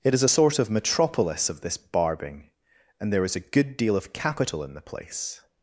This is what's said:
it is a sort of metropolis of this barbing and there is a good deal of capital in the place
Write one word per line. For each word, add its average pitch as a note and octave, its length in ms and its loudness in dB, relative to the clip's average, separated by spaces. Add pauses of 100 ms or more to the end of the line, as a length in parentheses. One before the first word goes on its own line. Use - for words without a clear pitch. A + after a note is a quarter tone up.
it C3+ 120 4
is C3 80 4
a C3 60 4
sort D3 340 4
of A2 100 0
metropolis A2 760 0
of D#2 120 -8
this - 160 -6
barbing D#2 720 -4 (500)
and G#2 120 -2
there F#2+ 120 2
is F#2 100 -4
a F#2 60 -4
good C#3 360 0
deal A2 200 2
of - 160 -4
capital C3 500 -4
in C#2 120 -10
the D2 60 -14
place - 600 -12 (220)